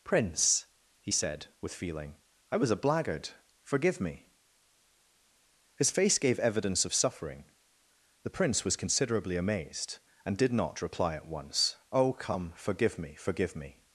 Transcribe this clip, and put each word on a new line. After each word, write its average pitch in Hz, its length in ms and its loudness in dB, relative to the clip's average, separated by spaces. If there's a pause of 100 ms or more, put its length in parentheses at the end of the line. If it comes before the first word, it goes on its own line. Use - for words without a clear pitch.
"Prince," - 600 2 (340)
he - 120 -6
said, 76 380 -2 (140)
with - 120 -6
feeling, 76 460 -8 (340)
"I - 40 0
was 139 140 2
a 104 60 6
blackguard. 139 540 0 (320)
Forgive 156 380 0
me!" 76 300 -6 (1500)
His 139 140 2
face 190 260 4
gave 123 220 2
evidence 101 460 2
of 87 80 -4
suffering. 73 520 -2 (800)
The - 60 -6
prince 147 360 0
was 95 100 2
considerably 98 600 0
amazed, 90 640 -2 (240)
and 98 140 -2
did 127 140 4
not 107 300 0
reply 85 340 -2
at 73 120 -10
once. 71 500 -2 (140)
"Oh, 131 220 4
come, 90 420 -4
forgive 107 420 0
me, 76 180 -10
forgive 92 400 -2
me!" 71 280 -12 (100)